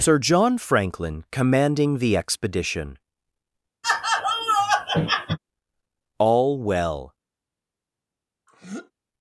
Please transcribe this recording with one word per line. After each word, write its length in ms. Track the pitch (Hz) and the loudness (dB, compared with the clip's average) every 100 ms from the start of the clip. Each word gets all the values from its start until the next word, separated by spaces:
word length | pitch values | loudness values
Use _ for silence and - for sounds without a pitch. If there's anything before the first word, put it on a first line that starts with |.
Sir 160 | - 151 | 4 4
John 400 | 123 175 233 247 | 4 4 4 0
Franklin 680 | - 123 95 - 82 78 - | 2 2 2 -4 -6 -6 -8
commanding 680 | 135 127 135 143 147 147 139 | -2 2 4 2 2 0 2
the 180 | 120 95 | 2 2
Expedition. 800 | - - - 90 85 85 73 67 _ _ _ _ _ _ _ _ 466 - 440 466 - 453 440 415 403 - - 165 - - - 160 _ _ _ _ _ _ _ _ | 0 -4 -2 -2 -2 -6 -8 -12 _ _ _ _ _ _ _ _ -4 -4 -2 -2 -2 -4 0 0 0 -2 -2 -4 -2 -4 -4 -8 _ _ _ _ _ _ _ _
All 420 | 110 117 131 143 | 2 4 2 -2
well. 500 | 104 90 85 73 67 _ _ _ _ _ _ _ _ _ _ _ _ _ _ _ 185 226 370 _ _ _ | 0 0 0 -4 -10 _ _ _ _ _ _ _ _ _ _ _ _ _ _ _ -16 -16 -16 _ _ _